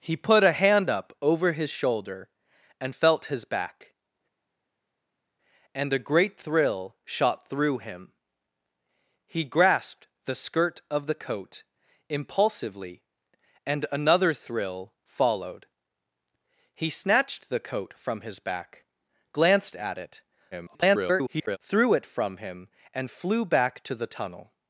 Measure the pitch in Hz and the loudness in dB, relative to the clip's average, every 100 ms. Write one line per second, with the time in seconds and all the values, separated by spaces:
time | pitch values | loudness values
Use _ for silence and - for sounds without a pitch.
0 | - 160 - 220 196 151 196 208 175 101 | -6 -4 4 6 6 6 4 4 2 -2
1 | - - 143 160 180 156 151 - 135 113 | -4 -2 2 2 2 0 -4 -2 0 0
2 | 98 95 95 _ _ _ _ _ 131 - | -6 -12 -14 _ _ _ _ _ -10 2
3 | 165 156 - 131 - 98 90 _ - _ | 4 4 -2 -8 -4 -6 -6 _ -20 _
4 | _ _ _ _ _ _ _ _ _ _ | _ _ _ _ _ _ _ _ _ _
5 | _ _ _ _ _ _ _ 135 143 135 | _ _ _ _ _ _ _ -6 0 0
6 | 113 156 185 - 156 156 139 98 95 _ | 2 2 2 -2 0 2 2 0 -8 _
7 | - - 127 - _ 139 147 127 107 90 | -12 0 2 0 _ 0 0 0 -8 -14
8 | 92 _ _ _ _ _ _ _ _ _ | -18 _ _ _ _ _ _ _ _ _
9 | _ _ _ 165 143 156 185 139 - - | _ _ _ -6 -2 4 4 4 -2 -14
10 | _ _ - 131 - 165 170 - _ 147 | _ _ -8 -6 -2 0 0 -2 _ -4
11 | 143 151 - 107 92 - _ _ _ _ | -2 -6 -4 -6 -8 -18 _ _ _ _
12 | _ 147 143 - 214 - 113 98 92 90 | _ -6 -4 0 0 0 -8 -8 -12 -14
13 | _ _ _ _ _ _ - 147 139 143 | _ _ _ _ _ _ -6 -4 -2 0
14 | 147 175 180 147 - 117 98 92 98 _ | 4 4 4 0 -6 -4 -4 -6 -14 _
15 | _ - 123 104 90 95 _ _ _ _ | _ 0 2 2 -6 -12 _ _ _ _
16 | _ _ _ _ _ _ _ _ 160 - | _ _ _ _ _ _ _ _ -6 -4
17 | 190 226 262 - - 123 - 113 95 - | 0 0 0 -10 -6 -6 -4 -8 -8 -8
18 | - 107 110 95 95 90 85 - _ _ | -6 -6 -8 -8 -6 -8 -10 -20 _ _
19 | _ _ _ 147 170 196 - - 104 90 | _ _ _ 2 4 4 0 -8 -8 -8
20 | 85 - _ _ _ 90 85 - 180 202 | -12 -18 _ _ _ -14 -14 0 2 2
21 | 180 185 170 156 - 98 - 202 247 160 | 2 0 0 -4 -4 -8 -2 0 4 2
22 | - - 104 95 101 90 92 _ _ 131 | 0 -6 -4 -6 -12 -14 -18 _ _ -10
23 | 131 - 180 226 196 143 127 - - 117 | -8 -8 -2 -2 2 2 0 -4 -10 -6
24 | 117 - 98 87 101 _ | -6 -6 -10 -10 -20 _